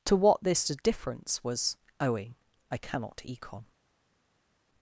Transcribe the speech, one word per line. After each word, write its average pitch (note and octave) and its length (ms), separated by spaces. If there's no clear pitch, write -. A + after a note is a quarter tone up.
To G3+ 100
what G3 280
this F3+ 220
difference - 600
was A#2+ 320
owing A#2 360
I B2 80
cannot - 400
econ. - 480